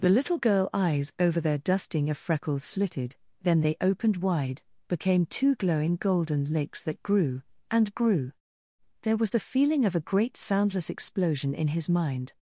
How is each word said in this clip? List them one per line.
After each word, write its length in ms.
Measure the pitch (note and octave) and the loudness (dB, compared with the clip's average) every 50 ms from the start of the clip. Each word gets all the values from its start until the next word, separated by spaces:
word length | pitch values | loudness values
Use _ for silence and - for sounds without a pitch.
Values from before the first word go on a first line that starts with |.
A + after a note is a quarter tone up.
The 80 | - F3+ | 4 4
little 300 | F#3+ A#3+ C#4 - F4 C#4 | 4 4 2 0 -4 0
girl 280 | - A3+ G3+ G3 F#3+ - - | 2 2 2 2 0 0 0
eyes 400 | G3 F#3+ E3+ D3+ C#3+ C#3+ - _ - | 0 0 2 2 0 -2 -4 _ 0
over 200 | F3+ F3 D#3 E3+ | 0 2 2 0
their 200 | D#3 D#3 D3 D3 | 0 0 -2 0
dusting 500 | - - F#3 G3 - - - D#3 C#3+ D3+ | 0 0 0 0 0 -2 -2 0 0 0
of 80 | D3+ | -2
freckles 460 | - - - E3 D3 - D#3+ C#3+ C#3 - | -4 -2 -2 -2 -2 0 -2 -2 -2 -2
slitted. 540 | - - F#3+ G3+ F3+ - C#3+ B2+ B2 - _ - - _ _ - | -4 -2 -2 -2 -2 -2 -6 -6 -6 -8 _ -20 -20 _ _ 0
Then 180 | F3+ E3 E3 | 2 2 2
they 140 | D3+ D3+ D#3 _ | 2 0 0 _
opened 380 | - F#3 G3 - - A3 G3 | 0 0 0 0 0 0 0
wide, 460 | F3+ F3+ F#3+ F3 D#3 C#3 B2+ C3 - _ _ - - _ | 0 -2 -2 0 0 -2 -4 -6 -8 _ _ -20 -20 _
became 400 | _ F3+ - - F#3+ F#3 F3+ F3 | _ -6 -2 0 2 2 2 2
two 260 | - - - C4+ C#4 C4+ | 0 -2 0 0 0 0
glowing 420 | _ G3 F3 D#3+ D3+ D3+ E3 F3 | _ 0 0 0 0 0 0 -2
golden 560 | F3 - G3 F#3 F3 E3 D3 D3+ C#3+ C#3+ C#3+ | 0 0 0 0 0 0 0 0 -2 0 0
lakes 300 | D3+ D#3 C#3+ - - - | 0 -2 -2 -2 -6 -6
that 220 | - D#3 - _ _ | -6 -6 -6 _ _
grew, 400 | - G3+ G#3 E3+ C3+ B2+ C3 _ _ - - _ _ | 0 2 2 2 0 -2 -6 _ _ -20 -20 _ _
and 240 | A3+ A#3 A3 G3+ _ | 0 0 0 0 _
grew 380 | - A#3 A3+ G#3 D#3 B2+ - - _ _ _ _ _ _ _ _ _ _ _ _ _ - | -2 0 0 2 0 -2 -4 -10 _ _ _ _ _ _ _ _ _ _ _ _ _ -2
There 120 | A3 A3 | -2 0
was 140 | G#3+ A3+ | 0 0
the 120 | G#3 - A3+ | 0 0 -2
feeling 440 | - - - C4 C#4 C#4+ D#4 D4 B3 | -4 -2 0 0 2 2 2 2 2
of 120 | G3 E3 | 2 0
a 40 | E3+ | -2
great 380 | D#3 - F#3+ G3 A3+ B3 - | -2 0 0 0 0 0 -4
soundless 500 | - - - G3+ G3 G3+ G#3 F3+ F#3+ E3 - | -6 -2 0 0 0 0 0 0 -2 -4 -4
explosion 640 | - - - - _ G3 F3+ E3 D3+ C3+ - C#3 C#3 | -6 -6 -6 -4 _ 0 0 0 0 0 -2 -4 -2
in 140 | D#3+ D#3+ | -2 -2
his 220 | D3 D3+ E3 D#3 - | 0 0 -2 0 0
mind. 420 | F3 F3 E3 D3 C3 B2+ B2+ B2 _ _ _ _ | 0 0 0 -2 -2 -4 -6 -8 _ _ _ _